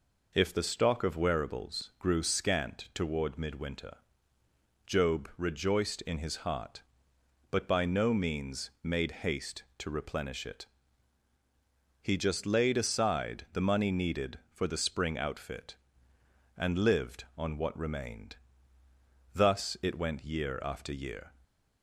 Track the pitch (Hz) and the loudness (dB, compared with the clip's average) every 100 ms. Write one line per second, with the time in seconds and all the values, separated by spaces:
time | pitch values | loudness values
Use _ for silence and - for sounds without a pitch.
0 | _ _ _ 95 87 - - - 113 120 | _ _ _ 2 2 2 -2 4 4 4
1 | 98 80 87 82 71 60 - - - _ | 0 2 2 2 0 -4 -8 -10 -12 _
2 | 92 85 82 - - 87 62 - - - | 2 2 2 0 2 0 -2 -10 -12 -4
3 | 85 80 78 71 78 69 71 67 - - | -2 0 -2 -2 -6 -6 -10 -10 -14 -18
4 | _ _ _ _ _ _ _ _ - 98 | _ _ _ _ _ _ _ _ 0 4
5 | 87 80 69 - 87 76 95 104 104 - | 6 4 -2 -4 -4 0 2 2 0 -4
6 | - 80 76 - 90 71 50 - _ _ | -4 -4 -4 -4 -4 -4 -6 -16 _ _
7 | _ _ _ _ _ 98 - 92 87 95 | _ _ _ _ _ -2 2 2 4 4
8 | 117 110 87 73 69 65 - _ 82 85 | 4 4 2 0 -4 -8 -10 _ -2 0
9 | 82 - 92 69 - - - _ - 73 | 0 0 -2 -2 -4 -14 -18 _ -6 -6
10 | - 80 69 - - - - _ _ _ | -4 -4 -4 -6 -10 -12 -18 _ _ _
11 | _ _ _ _ _ _ _ _ _ _ | _ _ _ _ _ _ _ _ _ _
12 | - 95 98 87 101 110 123 123 110 - | 0 2 2 2 2 4 4 4 0 2
13 | 110 78 58 58 - 87 98 101 101 92 | 2 2 -2 -8 -6 0 2 4 4 2
14 | 87 71 67 - _ - 90 80 - - | 0 0 -4 -8 _ -4 -2 0 -2 0
15 | 85 71 73 67 - 65 - - _ _ | 0 0 -4 -4 -10 -12 -12 -20 _ _
16 | _ _ _ _ _ - 90 87 110 87 | _ _ _ _ _ -2 0 4 4 4
17 | 62 - - - 80 76 80 - 80 73 | 0 -12 -16 -6 -4 -2 -4 -2 -4 -4
18 | 62 55 52 - _ _ _ _ _ _ | -8 -12 -16 -20 _ _ _ _ _ _
19 | _ _ _ 92 101 98 - - 92 80 | _ _ _ 4 4 4 -4 -2 -4 0
20 | 85 71 71 80 69 65 71 67 - 71 | -2 -4 -4 -2 -2 -4 -6 -8 -8 -8
21 | 67 52 - - _ _ _ _ | -6 -10 -14 -20 _ _ _ _